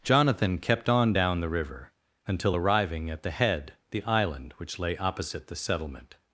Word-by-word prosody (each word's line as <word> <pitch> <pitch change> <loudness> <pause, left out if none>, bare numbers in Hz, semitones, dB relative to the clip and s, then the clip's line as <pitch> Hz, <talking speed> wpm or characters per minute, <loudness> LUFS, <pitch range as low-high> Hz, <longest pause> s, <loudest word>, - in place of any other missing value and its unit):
Jonathan 130 - +4
kept 115 +7 +1
on 120 -2 +5
down 90 -3 +2
the 85 - -3
river 70 -6 -5 0.4
until 95 -1 0
arriving 90 -3 +1
at 80 0 -8
the - - -3
head - - 0 0.2
the 105 -2 -4
island 100 - 0
which - - -9
lay 85 -1 -2
opposite 95 0 -4
the - - -11
settlement. 80 -5 -5
90 Hz, 170 wpm, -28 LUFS, 80-110 Hz, 0.4 s, on